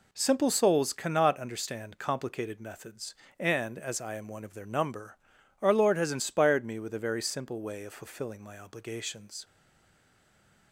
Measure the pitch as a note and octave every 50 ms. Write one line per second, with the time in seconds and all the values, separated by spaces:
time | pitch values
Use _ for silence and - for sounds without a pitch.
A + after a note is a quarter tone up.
0 | _ _ _ - - - C4+ C4 C#4+ C4 - - A#3 G3+ E3 D3 C3+ - - -
1 | - E3+ D#3+ D#3+ E3 D3+ C#3 - B2+ B2 A#2 A2 - - B2+ A2 G#2+ G#2+ - _
2 | - - C#3 C3 - A#2+ - - A#2 A2 G#2+ G#2+ A2 A2 G#2+ - - A2+ G#2+ G#2+
3 | - - - _ - - _ - F#3 E3+ E3+ C3+ A#2 A2+ A2+ - - C3 A#2+ -
4 | B2+ A2 G#2+ G#2+ G#2+ G#2 G#2+ G#2+ G#2+ G#2 G2+ A2 G2 G#2 A2+ C#3+ D#3+ D3 A#2 G#2+
5 | G#2+ G#2 - _ _ _ _ _ _ _ _ _ - G3 G#3+ A3 G#3+ G#3 G3 E3
6 | E3+ D3+ C#3+ C3 - - _ E3 D3+ D3+ C#3+ C3+ A#2+ A2+ A2 A2 G#2+ A2 A2+ G#2+
7 | A2+ A#2 A2+ A#2 A2+ - - C#3 C3 - B2 A2+ G#2+ G#2+ G#2 G2+ G2+ G#2 - -
8 | - - - - C#3 A#2 G#2+ G#2 G#2 G#2 G#2 G2+ G#2 G2+ - A#2 G#2+ A2+ A2+ A#2
9 | - - - A2 G#2 G2+ - - - _ _ _ _ _ _ _ _ _ _ _
10 | _ _ _ _ _ _ _ _ _ _ _ _ _ _